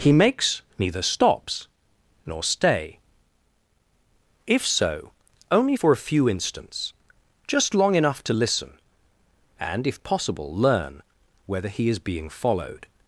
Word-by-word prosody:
He 145 - +6
makes 205 - +4 0.2
neither - - -2
stops, - - +2 0.6
nor - - -9
stay. - - +1 1.5
If 240 +3 +3
so, - - 0 0.4
only 270 +3 +4
for 270 -3 +3
a - - +6
few 150 -5 +1
instants, 90 -6 -4 0.6
just 285 -5 +2
long 195 -1 +4
enough 150 -5 +2
to 120 - -1
listen, 115 -2 0 0.9
and 125 +4 -4
if 135 - -3
possible 80 - -4
learn 95 - 0 0.4
whether 100 +2 -5
he 115 +3 -2
is 115 -5 -1
being 80 -2 -7
followed. 75 - -4
125 Hz, 125 wpm, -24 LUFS, -, 1.5 s, He